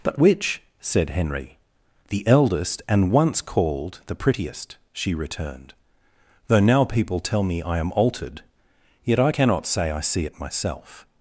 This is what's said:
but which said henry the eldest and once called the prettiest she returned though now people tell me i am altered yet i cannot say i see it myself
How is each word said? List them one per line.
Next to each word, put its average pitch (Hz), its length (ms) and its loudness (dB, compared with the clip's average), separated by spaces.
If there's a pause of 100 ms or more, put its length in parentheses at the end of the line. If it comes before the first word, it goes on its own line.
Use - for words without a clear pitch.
but - 140 -2
which - 460 2 (160)
said 78 320 0
henry 71 480 -4 (500)
the 101 160 -4
eldest 113 640 2
and 98 240 4
once 147 300 2
called 78 680 -2
the 90 80 -6
prettiest - 600 -4 (140)
she - 220 -4
returned 71 640 -8 (720)
though 110 120 6
now 120 260 4
people 101 340 -2
tell 104 240 -2
me 85 180 -2
i 85 160 -4
am 82 140 -2
altered 98 500 -2 (600)
yet 123 160 0
i 135 120 4
cannot 127 360 0
say 82 260 -2
i 76 100 -4
see 80 240 -4
it 73 160 -8
myself - 680 -10 (140)